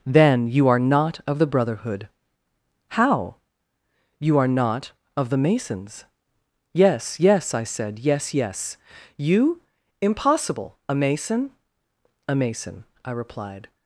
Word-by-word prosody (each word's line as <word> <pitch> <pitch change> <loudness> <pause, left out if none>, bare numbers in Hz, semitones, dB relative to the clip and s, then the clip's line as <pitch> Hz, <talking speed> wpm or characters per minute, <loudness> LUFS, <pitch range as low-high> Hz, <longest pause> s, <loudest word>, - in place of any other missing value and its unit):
"Then 135 -3 +6
you 135 +3 +3
are 125 -1 +6
not 145 +6 +2
of 145 +1 -2
the 165 - +4
brotherhood." 115 -6 -3 0.8
"How?" - - +1 0.8
"You 150 0 +2
are 135 -2 +4
not 125 0 -1 0.2
of 140 -4 -2
the 140 - 0
masons." 120 - -3 0.7
"Yes, 175 -7 +3
yes," 190 -1 +4
I 115 - -2
said, 105 -1 -6
"yes, 145 +2 -1
yes." 120 -9 -3 0.4
"You? 230 - +2 0.4
Impossible! 280 +9 0
A 140 - -2
mason?" 150 - -1 0.8
"A 140 - -1
mason," 120 -4 -4 0.2
I 125 - -8
replied. 105 -5 -10
140 Hz, 120 wpm, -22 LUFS, 120-160 Hz, 0.8 s, Then